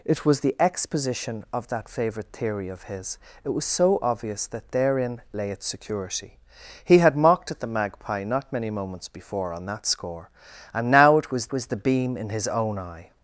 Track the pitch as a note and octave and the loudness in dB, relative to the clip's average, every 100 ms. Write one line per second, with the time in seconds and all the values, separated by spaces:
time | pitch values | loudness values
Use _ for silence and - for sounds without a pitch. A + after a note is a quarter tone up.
0 | - D#3 D3+ C#3+ C#3 - F3+ - - D#3 | 0 2 4 2 2 2 0 0 -4 -4
1 | C3+ A#2+ - A2+ - A#2+ A#2 A#2 - - | -4 -4 -6 -10 -8 -8 -6 -10 -8 -4
2 | A2+ G#2+ - - A2+ G#2 F#2 F#2 - G2 | -4 -4 -12 -6 -4 -4 -6 -10 -10 -10
3 | F#2 - - - C#3+ B2+ - - F3+ G3 | -10 -12 -16 -10 -6 -4 -4 2 2 4
4 | A#2+ A#2 A2 G2+ - A2+ - B2+ C3+ C3+ | 0 -2 -6 -8 -8 -10 -4 0 2 0
5 | B2 A#2+ - G#2 G2+ F#2+ - - - G#2 | -2 -6 -10 -6 -6 -6 -8 -10 -6 -6
6 | F#2 - G2 - _ - - - - F3 | -4 -8 -10 -20 _ -20 -20 -18 6 8
7 | E3+ C#3+ D#3 F3+ - D#3 A#2 A2+ G#2 - | 8 6 4 4 0 -10 -4 -2 -4 -6
8 | - G2+ G2+ C3 - B2 A2+ G#2+ F#2+ F2+ | -6 -4 -2 -4 -4 -6 -4 -6 -6 -10
9 | - F2+ - G2+ F2+ E2+ F#2 G#2 - - | -14 -18 -8 -6 -6 -8 -10 -8 -6 -6
10 | F2+ E2 E2 _ - - - A2 A#2+ C#3 | -8 -12 -16 _ -20 -20 -8 -4 4 8
11 | D3 D#3 - B2+ A2 C3+ - A2+ C3 C3 | 8 8 2 -6 -4 -6 -4 -2 2 2
12 | B2+ A#2+ G#2+ A2 G#2 A2+ A2 G2+ F2+ E2 | 0 -4 -4 -4 -2 -2 -2 -4 -8 -14
13 | F2 _ | -18 _